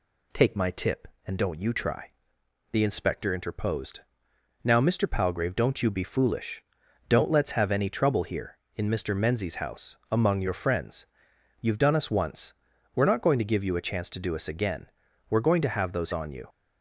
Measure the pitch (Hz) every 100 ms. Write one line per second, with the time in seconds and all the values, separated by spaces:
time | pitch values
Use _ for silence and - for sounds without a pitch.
0 | _ _ _ - 135 101 92 - 107 -
1 | - _ - 95 98 80 104 120 82 -
2 | - _ _ _ _ _ _ 110 107 -
3 | 98 - 104 90 87 - 104 76 67 -
4 | _ _ _ _ _ _ 120 117 143 -
5 | 208 - 92 85 85 95 123 135 113 98
6 | 90 - 127 73 - - _ _ _ _
7 | _ 117 156 156 143 - 101 101 98 -
8 | 139 117 82 85 57 _ _ - 107 110
9 | - 98 113 123 92 - 65 58 - -
10 | _ 113 110 98 92 90 139 113 55 -
11 | - _ _ _ _ _ 113 107 139 156
12 | - 104 80 - - _ _ _ _ -
13 | 151 233 180 131 104 107 95 87 - 92
14 | 87 92 90 78 - 82 101 76 - _
15 | _ _ _ 110 135 175 139 104 92 90
16 | 82 82 78 65 - _ _ _